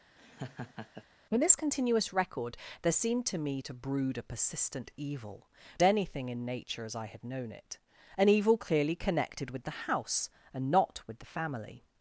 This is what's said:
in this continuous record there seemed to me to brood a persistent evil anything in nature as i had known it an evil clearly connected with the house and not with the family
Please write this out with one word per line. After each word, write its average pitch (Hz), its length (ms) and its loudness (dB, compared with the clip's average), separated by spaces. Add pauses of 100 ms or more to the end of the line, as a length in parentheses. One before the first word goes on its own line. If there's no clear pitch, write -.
(1300)
in 233 100 2
this 349 140 6
continuous 247 560 0
record 139 460 -2 (240)
there 165 100 4
seemed 240 360 0
to 196 100 -4
me 143 260 -2
to 127 120 -10
brood 131 420 -2
a 120 60 -6
persistent - 760 -6
evil 139 500 -8 (360)
anything 180 460 4
in 120 160 -4
nature 120 400 -6
as 110 100 -10
i 110 120 -6
had - 180 -14
known 123 260 -6
it - 300 -14 (360)
an 196 120 6
evil 214 280 8
clearly 156 380 2
connected 151 560 -2
with 127 140 -8
the 151 80 -6
house - 580 -2 (240)
and 131 160 -2
not - 380 4
with 113 100 -10
the - 80 -16
family 127 580 -8 (160)